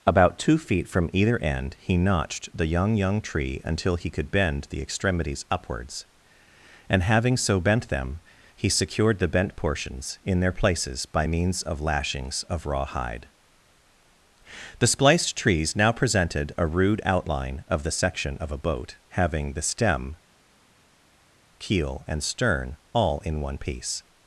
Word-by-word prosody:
About - - +6
two 155 - +5
feet 115 - -1
from 90 -4 0
either 105 +5 +4
end 70 -3 -3
he 95 - -1
notched 90 -2 0
the 85 - +1
young 90 +7 +2
young 100 +1 +1
tree 70 -8 -4
until 85 +3 -1
he - - -6
could - - -6
bend 85 -8 +1
the - - -7
extremities 85 -7 -2
upwards; - - -6 0.8
and 95 -1 +4
having 115 +5 +4
so 115 -6 +3
bent 105 +6 +2
them, 70 +1 -4 0.4
he - - -1
secured 110 -2 +3
the 90 - +2
bent 75 - 0
portions 65 +4 -5
in 95 -2 +1
their 90 0 +2
places 90 - 0
by 80 -1 -1
means 85 +3 0
of 85 -4 -6
lashings 70 -3 -2
of 85 -2 -6
raw 70 -1 -2
hide. - - -7 1.5
The 120 - +5
spliced 140 +9 +6
trees 80 -2 +2
now 105 +2 +6
presented 90 - +1
a 90 - +2
rude 95 +6 +2
outline 75 -8 -2
of - - -1
the - - -3
section 70 - -1
of 80 -1 -7
a - - -6
boat, - - -5
having 80 -5 -1
the - - -7
stem, 65 +4 0 1.4
keel, 65 -2 -2
and 75 -1 -4
stern 65 -2 0 0.2
all 70 - +2
in 75 -2 -4
one 70 0 -6
piece. 60 - -5
85 Hz, 155 wpm, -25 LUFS, 70-100 Hz, 1.5 s, About